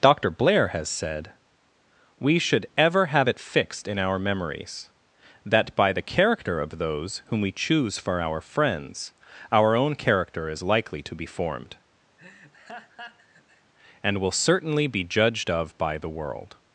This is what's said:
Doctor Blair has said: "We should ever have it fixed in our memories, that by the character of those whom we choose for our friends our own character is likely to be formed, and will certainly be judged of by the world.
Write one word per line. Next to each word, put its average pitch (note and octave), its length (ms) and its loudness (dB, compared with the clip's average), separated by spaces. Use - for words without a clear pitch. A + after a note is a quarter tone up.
Doctor C3 300 6
Blair C3 380 2
has D#2+ 200 -6
said: D#2 400 -8
"We D3+ 200 2
should - 260 0
ever E3+ 320 4
have C3+ 220 4
it A#2+ 100 0
fixed - 480 -2
in G2+ 140 -4
our F#2+ 180 0
memories, F#2+ 720 -4
that G#2+ 320 2
by G2 160 4
the F#2+ 100 -2
character F3 600 0
of D#2 160 -6
those D#2+ 480 -4
whom A2 160 -2
we G2 100 0
choose C#3+ 460 -2
for F2+ 240 -2
our D#2+ 180 -2
friends G2 720 -4
our A2 240 6
own C#3 200 2
character F2 520 0
is D#2 160 -8
likely F2+ 380 0
to - 120 -12
be D#2+ 120 -10
formed, D2+ 500 -6
and G2+ 180 0
will F#2 120 0
certainly D#3 560 0
be G#2 160 -4
judged G#2+ 440 2
of E2 300 -2
by D#2 180 -2
the D#2+ 140 -8
world. C#2+ 460 -10